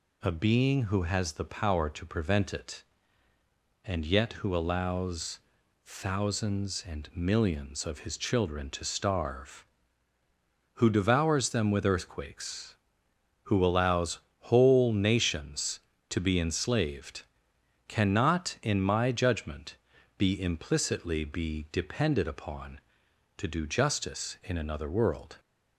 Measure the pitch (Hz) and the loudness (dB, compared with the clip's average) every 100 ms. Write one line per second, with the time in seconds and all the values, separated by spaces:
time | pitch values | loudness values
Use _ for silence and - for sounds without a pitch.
0 | _ _ 101 82 107 117 131 139 110 101 | _ _ -4 0 2 4 2 0 0 0
1 | 85 95 87 - 87 - 107 90 76 - | 0 -2 -2 -6 -8 -2 0 2 0 -6
2 | 82 87 80 101 95 78 - - _ _ | -8 -6 2 2 2 -6 -10 -18 _ _
3 | _ _ _ _ _ _ _ _ - 87 | _ _ _ _ _ _ _ _ -6 -4
4 | 78 98 113 - 104 87 82 90 92 90 | 2 2 2 -4 -2 0 0 -2 -2 -2
5 | 92 82 - - _ _ _ _ - - | -4 -6 -10 -12 _ _ _ _ -20 -10
6 | 98 95 104 98 107 98 98 - 85 76 | -4 -2 -2 -2 -2 -2 -4 -6 -8 -10
7 | 73 85 90 110 107 76 69 67 85 73 | -8 -4 2 4 4 0 -6 -8 -8 -8
8 | - - - 123 95 73 69 - - - | -10 -8 -2 0 0 -4 -8 -8 -8 -2
9 | 104 92 73 69 69 - _ _ _ _ | 0 0 -2 -8 -16 -20 _ _ _ _
10 | _ _ _ _ _ _ _ - 117 104 | _ _ _ _ _ _ _ 4 4 6
11 | 98 127 160 147 117 120 107 101 92 90 | 4 4 4 2 0 0 2 2 2 2
12 | - - 73 - - - - - _ _ | -2 -12 -12 -12 -12 -12 -16 -20 _ _
13 | _ _ _ _ - 101 90 90 90 87 | _ _ _ _ 0 4 4 4 4 2
14 | 85 - _ _ - 120 131 127 123 104 | 0 -6 _ _ 2 6 8 6 4 2
15 | 104 117 - 78 73 73 - - _ _ | 2 2 2 -2 -8 -8 -8 -8 _ _
16 | _ - 90 90 82 80 - 120 78 69 | _ -2 2 2 0 -2 0 0 0 -4
17 | - - - _ _ _ _ _ - - | -14 -18 -20 _ _ _ _ _ -6 0
18 | 101 101 139 175 180 - 117 101 95 107 | 2 4 2 0 -4 -4 0 2 2 2
19 | 123 117 127 110 - 73 71 - _ _ | 0 2 2 2 -4 -12 -16 -20 _ _
20 | _ _ 98 95 92 82 - 160 - 107 | _ _ 0 2 -2 -4 -2 -2 0 -4
21 | 85 78 76 80 82 78 76 92 85 - | -2 -4 -2 -4 -4 -6 -4 -6 -4 -2
22 | 156 127 69 - - 71 69 69 _ _ | 0 2 0 -4 -10 -10 -12 -16 _ _
23 | _ _ _ - 80 80 78 - 143 - | _ _ _ -10 -6 -4 -4 0 0 0
24 | - - - - - 87 76 76 76 95 | -6 -10 -12 -12 -6 -4 -4 -4 -2 0
25 | 107 73 - - _ _ _ | 0 0 -12 -20 _ _ _